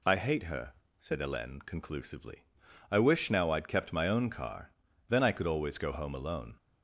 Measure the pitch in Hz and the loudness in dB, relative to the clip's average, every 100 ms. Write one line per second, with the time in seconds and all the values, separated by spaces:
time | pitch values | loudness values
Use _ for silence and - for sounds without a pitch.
0 | - 95 113 151 82 69 58 - _ _ | 4 2 2 -2 -2 -6 -6 -16 _ _
1 | - 71 69 65 60 69 - 82 - 73 | -6 -4 -2 -4 -6 -12 -8 -8 -6 -8
2 | - 65 - - _ _ - - - 104 | -8 -12 -14 -16 _ _ -20 -20 0 4
3 | 123 165 - 101 85 78 - 98 - 80 | 6 4 4 4 4 2 0 -2 0 0
4 | 85 113 120 - 60 - - _ _ _ | 2 2 0 -4 -8 -8 -16 _ _ _
5 | _ 120 127 - 85 78 73 - 76 69 | _ 4 4 2 0 0 0 -2 -4 -4
6 | 71 67 71 82 57 57 _ _ | -6 -6 -4 -6 -8 -16 _ _